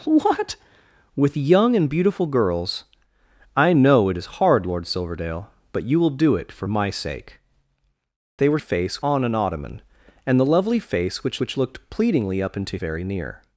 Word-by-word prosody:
"What! 400 +7 +2 0.6
With 140 +2 +1
young 185 - +5
and 175 -8 +3
beautiful 180 +5 +1
girls?" 95 - -1 0.7
"I 175 - +5
know 135 - +6
it 95 - -2
is 90 - -11
hard, - - +5
Lord 90 -1 -5
Silverdale, 85 +1 -6 0.2
but - - -3
you 150 +9 +2
will 170 -1 +4
do 150 0 +2
it - - -7
for 95 - -9
my 100 0 -1
sake!" - - -8 1.0
They 140 - +4
were 155 +1 +2
face 90 -9 -3
on 140 -3 +1
an 115 -2 -1
ottoman, 85 -9 -4 0.4
and 130 -1 +3
the 130 - +4
lovely 190 +10 +2
face 90 - -3
which 130 - -4
which 130 +2 -4
looked 130 -1 -5
pleadingly 110 - 0
up 95 +1 -5
into 100 -1 -5
very 80 -1 -6
near. 95 -3 -7
130 Hz, 175 wpm, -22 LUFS, -, 1.0 s, know